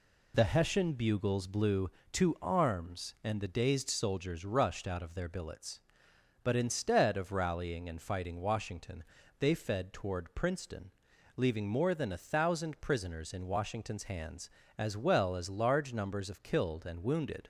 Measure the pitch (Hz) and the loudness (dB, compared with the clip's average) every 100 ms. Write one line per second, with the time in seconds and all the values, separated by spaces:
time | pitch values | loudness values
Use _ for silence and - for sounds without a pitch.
0 | _ _ _ - 110 160 165 202 175 127 | _ _ _ 4 4 4 4 2 0 2
1 | 113 104 101 98 95 101 107 98 92 - | 2 2 2 0 0 0 2 2 0 -6
2 | _ - 180 - - 185 147 90 85 87 | _ 2 2 2 0 4 4 2 -6 -10
3 | - - 110 107 98 117 127 135 - - | -12 -8 -4 -2 -2 2 2 2 0 -2
4 | 107 95 92 85 98 123 110 - 98 87 | 0 -2 -4 -6 0 2 2 0 -6 -6
5 | 85 85 85 90 80 - - - _ _ | -6 -6 -6 -6 -8 -10 -12 -14 _ _
6 | _ _ _ _ 123 123 120 - - 233 | _ _ _ _ 0 2 2 0 4 6
7 | 123 98 90 98 90 85 87 85 87 82 | 6 4 -2 0 2 0 -2 -4 -6 -10
8 | - 98 85 85 95 110 - 85 - 82 | -4 -4 -2 -4 0 0 -2 -10 -10 -14
9 | - - - _ 139 160 - 98 92 - | -16 -20 -20 _ 0 0 0 -2 -2 -6
10 | 101 92 87 - 175 185 - - 95 _ | -4 -4 -4 -2 -2 -2 -8 -12 -14 _
11 | _ _ _ - 127 110 101 117 180 165 | _ _ _ 0 2 2 0 2 2 0
12 | 120 87 - 156 170 165 165 147 - 135 | -2 -4 -2 2 2 2 -4 -6 0 0
13 | 92 80 80 92 92 101 101 113 - 104 | 0 -6 -8 -8 -2 -2 -2 -6 -6 -8
14 | - 90 80 82 - - - - 110 104 | -6 -6 -6 -10 -14 -18 -16 -4 -2 0
15 | 143 160 92 90 87 98 117 143 139 117 | 4 4 4 0 -4 0 2 2 0 -4
16 | 98 101 98 98 - 165 90 80 87 85 | -2 -4 -6 -10 -2 0 0 -4 -8 -4
17 | 104 160 139 - | 0 0 -2 -6